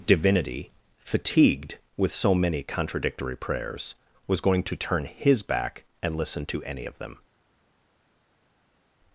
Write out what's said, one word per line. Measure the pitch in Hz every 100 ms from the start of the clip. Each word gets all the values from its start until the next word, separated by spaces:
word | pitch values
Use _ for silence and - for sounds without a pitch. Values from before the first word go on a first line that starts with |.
Divinity, | - 90 78 98 67 64 - _ _ _
fatigued | - 143 - - 135 69 76 - _ -
with | 95
so | - 107
many | 92 90 76
contradictory | - - 80 76 71 - 64
prayers | 64 - 65 57 - - - _ _ -
was | 92
going | 98 92
to | -
turn | 90 - 85 71
His | - 139 123
back | - 64 58 - _ _
and | 87 80
listen | 78 76 73
to | 76
any | - 67
of | 58 -
them. | 53 - _ _ _ _ _ _ _ _ _ _ _ _ _ _ _ _ _ _ _